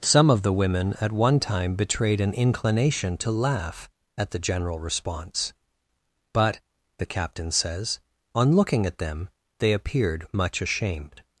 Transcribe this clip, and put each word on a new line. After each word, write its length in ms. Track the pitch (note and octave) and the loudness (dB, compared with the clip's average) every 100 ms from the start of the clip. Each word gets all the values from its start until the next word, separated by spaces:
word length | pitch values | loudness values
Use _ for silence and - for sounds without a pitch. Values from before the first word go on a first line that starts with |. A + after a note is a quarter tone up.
Some 260 | - D3 D#3 | 6 6 6
of 120 | A2+ | 6
the 120 | G2+ | 2
women 420 | F#2+ F#2+ F#2 F#2+ - | 2 2 2 0 -2
at 120 | A2 | -2
one 280 | G#2+ A#2+ C#3+ | 2 4 4
time 360 | - F#2 F2+ | 2 -2 -2
betrayed 460 | F#2 G#2 - A2 G#2 | -2 -2 0 0 2
an 120 | G2+ | 0
inclination 840 | A#2 B2 A#2+ A2+ A2 C#3+ - F#2 F2 | 2 0 2 0 2 2 0 -4 -2
to 140 | A#2 | -2
laugh 580 | A2 C3 B2+ F2 - - _ _ - | 0 0 -2 -6 -10 -18 _ _ -8
at 140 | G#2 | -6
the 80 | F2+ | -4
general 400 | F2 F2+ F2 E2 | -2 -2 -2 -6
response; 760 | E2 - - E2+ E2+ - - _ _ _ _ _ _ _ _ | -6 -6 -6 -8 -8 -6 -6 _ _ _ _ _ _ _ _
but, 260 | A2+ A2 - _ _ _ _ | 0 0 -2 _ _ _ _
the 80 | |
captain 460 | F#2 - E2 - E2 | -6 -4 -6 -6 -4
says, 480 | - E2+ F2 A2 - _ _ _ | -2 -2 -6 -8 -8 _ _ _
on 220 | A#2 B2+ | 2 4
looking 300 | F3 G3 B2+ | 4 4 0
at 120 | F#2+ - | 0 -2
them 320 | E2 D#2 F#2 _ _ _ | -8 -6 -10 _ _ _
they 140 | A2 | 0
appeared 540 | G#2 - C#3 G2 D#2+ - | 0 -2 0 0 -2 -4
much 280 | G2 F2+ - | -2 -2 -4
ashamed. 600 | F#2 - G#2 D#2+ D2+ - _ _ | -4 -4 -4 -6 -10 -18 _ _